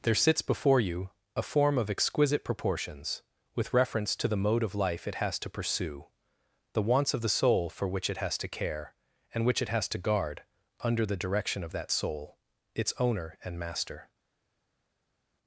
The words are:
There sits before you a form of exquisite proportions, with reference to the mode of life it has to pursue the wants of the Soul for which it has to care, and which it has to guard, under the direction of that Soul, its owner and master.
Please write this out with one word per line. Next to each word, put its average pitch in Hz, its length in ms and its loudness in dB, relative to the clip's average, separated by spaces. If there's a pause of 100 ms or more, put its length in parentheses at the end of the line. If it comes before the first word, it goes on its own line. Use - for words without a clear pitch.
There 113 120 4
sits - 260 4
before 135 380 4
you 92 320 0 (240)
a 120 80 -2
form 143 340 4
of 107 120 0
exquisite 143 540 2
proportions, 82 760 -4 (320)
with - 200 -2
reference 123 420 2
to - 120 -2
the 107 100 2
mode 107 260 2
of 104 120 -4
life 92 320 0
it 101 80 -6
has 101 240 -2
to - 100 -8
pursue 78 560 -4 (680)
the 110 80 2
wants 123 320 2
of 123 80 -2
the 110 80 0
Soul 101 400 4
for - 180 -4
which 92 220 -2
it 98 80 -4
has 92 200 -4
to - 100 -6
care, 76 480 -6 (380)
and 113 120 0
which 123 160 2
it 117 60 0
has - 220 -2
to - 80 -4
guard, 92 460 -2 (360)
under 117 260 0
the 98 120 -2
direction 98 480 -2
of 82 80 -8
that 82 180 -4
Soul, 76 460 -4 (360)
its - 240 -2
owner 104 460 0
and 87 160 -6
master. 82 500 -6 (1400)